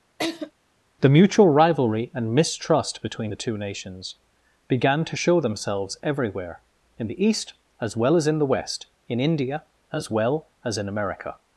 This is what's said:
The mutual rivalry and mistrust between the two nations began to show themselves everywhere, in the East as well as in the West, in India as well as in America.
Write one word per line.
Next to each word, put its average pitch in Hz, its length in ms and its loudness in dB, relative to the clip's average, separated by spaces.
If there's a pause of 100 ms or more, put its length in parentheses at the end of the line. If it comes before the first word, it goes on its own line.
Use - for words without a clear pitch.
(1000)
The 131 100 6
mutual 190 380 8
rivalry 139 680 2
and 113 200 -4
mistrust - 680 0
between 107 300 -6
the 101 60 -6
two 110 220 -6
nations 98 580 -10 (520)
began 139 380 2
to - 120 -8
show 175 260 2
themselves 104 600 -4
everywhere, 101 600 -4 (360)
in 113 100 -6
the 185 180 -2
East - 280 0 (280)
as 113 160 -4
well 131 180 4
as 151 120 2
in 156 100 0
the 147 80 2
West, - 400 -4 (240)
in 120 100 -2
India 139 460 -2 (260)
as 151 200 -6
well 117 380 0 (140)
as 107 140 -4
in 104 100 -4
America. 98 500 -6 (200)